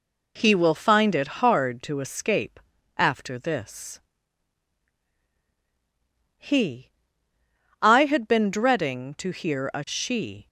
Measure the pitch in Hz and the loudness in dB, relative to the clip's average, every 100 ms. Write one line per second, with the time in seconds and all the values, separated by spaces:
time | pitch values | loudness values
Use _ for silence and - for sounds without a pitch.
0 | _ _ _ - 226 196 170 156 - 214 | _ _ _ 0 2 4 4 2 2 4
1 | 214 160 139 - 247 180 131 123 - 143 | 4 0 -4 0 2 4 0 -6 -8 -8
2 | 135 - - 190 107 - _ _ _ - | -8 -6 -2 -2 -4 -14 _ _ _ 0
3 | 170 127 - 123 165 147 101 - - - | 0 0 -10 -10 -6 -6 -8 -16 -18 -18
4 | _ _ _ _ _ _ _ _ _ _ | _ _ _ _ _ _ _ _ _ _
5 | _ _ _ _ _ _ _ _ _ _ | _ _ _ _ _ _ _ _ _ _
6 | _ _ _ _ - 285 185 123 - _ | _ _ _ _ -2 0 0 -6 -18 _
7 | _ _ _ _ _ _ _ _ 214 240 | _ _ _ _ _ _ _ _ 6 6
8 | 294 294 214 226 208 208 247 247 147 127 | 6 0 2 2 2 0 0 2 -2 -6
9 | 131 147 190 165 175 135 135 - 147 - | -12 -8 -8 -6 -6 -4 -4 -8 -8 -8
10 | - 240 120 98 - | -6 -6 -6 -12 -18